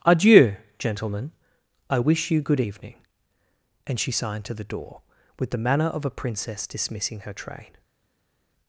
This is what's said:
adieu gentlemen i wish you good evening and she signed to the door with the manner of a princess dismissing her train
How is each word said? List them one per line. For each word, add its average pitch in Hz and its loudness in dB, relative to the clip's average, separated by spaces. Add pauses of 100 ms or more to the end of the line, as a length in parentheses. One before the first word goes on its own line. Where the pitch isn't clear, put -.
adieu 170 8 (240)
gentlemen 110 -6 (560)
i 131 0
wish 151 0
you 156 2
good 143 0
evening 104 -8 (840)
and 123 -4
she - -4
signed 107 -6
to 120 -8
the 107 -8
door - -12 (360)
with 127 -4
the 113 -4
manner 143 2
of 147 -6
a 135 -2
princess 110 -8
dismissing - -8
her 101 -12
train - -16 (920)